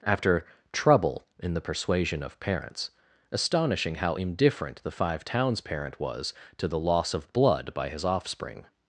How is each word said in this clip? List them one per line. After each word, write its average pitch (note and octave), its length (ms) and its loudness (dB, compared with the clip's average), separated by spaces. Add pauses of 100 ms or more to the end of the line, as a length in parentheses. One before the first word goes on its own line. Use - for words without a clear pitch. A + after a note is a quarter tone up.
After G2 420 4 (260)
trouble G2 540 4 (140)
in F2 140 -4
the E2 80 -2
persuasion E2+ 600 0
of C2+ 160 -10
parents - 520 -6 (400)
astonishing A#2+ 640 0
how E2+ 200 0
indifferent F#2 680 0
the - 100 -6
Five E2 320 -2
Towns' B2 360 -2
parent D2 400 -8
was C2 340 -6 (240)
to F2+ 100 -2
the D#2+ 120 -2
loss E2+ 340 2
of E2 180 -6
blood D#2 420 2
by C#2 140 -4
his D2 160 -8
offspring! C2+ 600 -4 (220)